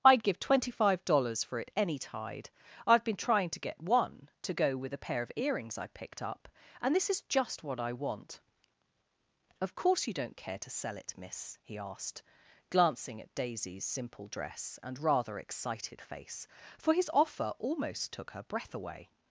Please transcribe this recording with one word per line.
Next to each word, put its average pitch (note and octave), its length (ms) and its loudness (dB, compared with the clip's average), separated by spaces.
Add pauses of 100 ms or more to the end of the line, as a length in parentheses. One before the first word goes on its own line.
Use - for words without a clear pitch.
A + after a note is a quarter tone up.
"I'd C4 200 10
give G3 160 2
twenty C4 320 2
five G3+ 340 2
dollars B2+ 380 2
for B2 160 -4
it G#2+ 180 -8
any F3 220 0
tide. A2 500 -8 (380)
I've A3+ 160 8
been G#3+ 140 -2
trying G3+ 340 2
to - 80 -6
get - 240 -6
one F3+ 460 2 (120)
to - 100 -6
go D3+ 240 2
with C3 180 -4
a C#3 100 -8
pair B2+ 180 -2
of A#2 140 -6
earrings F3+ 420 -2
I F#2 120 -6
picked - 340 -10
up, - 260 -8 (320)
and C#4 140 2
this F#4+ 120 2
is F#4+ 140 0
just - 420 -2
what C3+ 160 -4
I A#2+ 140 -2
want. B2 480 -6 (1200)
Of F#3+ 140 -4
course - 320 2
you G#3+ 60 -4
don't B2+ 220 -4
care - 220 -8
to - 140 -12
sell G#2+ 260 -6
it, - 200 -10
miss?" - 440 -10
he G#2+ 160 -10
asked, - 460 -8 (480)
glancing C#3+ 500 4
at - 140 -18
Daisy's A2 500 -4
simple A#2 420 -6
dress - 540 -8
and B2+ 160 -8
rather C3+ 400 2
excited - 640 -8
face, - 460 -12 (320)
for D#4+ 160 4
his F4+ 180 2
offer B2+ 460 4
almost B3+ 520 -2
took - 200 -8
her G2+ 100 -8
breath - 320 -6
away. F2 380 -8 (200)